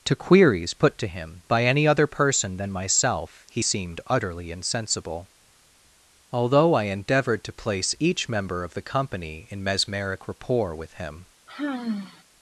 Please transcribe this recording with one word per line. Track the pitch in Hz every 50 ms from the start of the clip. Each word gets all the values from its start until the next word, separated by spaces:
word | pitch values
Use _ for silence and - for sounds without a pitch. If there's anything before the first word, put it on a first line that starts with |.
| _
To | - 135
queries | - - - 175 196 190 147 104 85 87 85 -
put | - - 143 -
to | - 123
him | 95 82 92 80 80 87 90 - _
by | 117 117 120
any | 123 135 147 151 151
other | 147 151 151
person | 143 - - 143 139 127 - - 98 92
than | 92 98 98
myself | 95 90 92 98 - - - 127 107 80 80 - - - - -
he | - 120
seemed | 107 - - 104 92 87 85 - - -
utterly | 127 131 110 92 85 87 87 82
insensible, | 82 92 90 - - 117 110 - - - - 90 80 85 95 - _ _ _ _ _ _ _ _ _ _ _ _ _ _ _ _ _ _ _ _
although | - 123 120 120 139 143 160 170 160
I | 120
endeavored | 104 101 95 101 98 - 135 135 131 - 113 101 -
to | -
place | - - - 117 101 95 90 - - -
each | 147 170 180 - - -
member | 117 104 98 90 90 87
of | 90 87 -
the | 101
company | - - - 135 135 - - 95 85 78 78 80 - -
in | 101 101 95
mesmeric | 95 98 98 - - 101 101 101 98 95 - - -
rapport | 98 _ - - 127 120 107 87 80
with | 80 80 -
him. | - - 90 78 76 82 92 - _ _ _ - - - 285 294 262 247 240 233 214 202 196 185 - - _ _ _ _